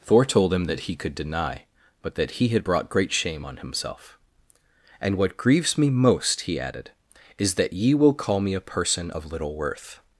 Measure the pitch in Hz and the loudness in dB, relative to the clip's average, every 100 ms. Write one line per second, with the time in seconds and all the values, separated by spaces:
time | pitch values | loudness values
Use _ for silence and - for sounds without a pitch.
0 | - 110 131 107 95 92 82 73 - 82 | 6 6 6 4 4 2 0 -4 -6 -6
1 | - 69 76 80 76 - _ _ _ _ | -6 -6 -6 -4 -4 -8 _ _ _ _
2 | - - - - 123 107 92 87 71 98 | -8 -4 -4 0 0 0 0 -2 0 0
3 | 95 - 87 78 71 65 73 - - - | 0 -2 -4 -8 -12 -12 -10 -8 -8 -12
4 | - - _ _ _ _ _ _ _ - | -20 -20 _ _ _ _ _ _ _ -8
5 | 98 95 95 - 123 156 160 - 147 127 | -4 0 -2 2 4 4 2 2 2 4
6 | 127 87 - - - 76 65 65 - _ | 4 4 0 -4 -4 -6 -6 -10 -16 _
7 | _ - - - 104 - 90 87 120 143 | _ -20 -20 -4 -2 0 -2 2 2 6
8 | 147 143 - 98 98 95 - - 87 - | 4 4 0 0 0 -2 -4 -4 -2 -4
9 | 85 80 76 80 76 76 73 - - - | -4 -8 -8 -8 -6 -4 -6 -6 -14 -20
10 | _ | _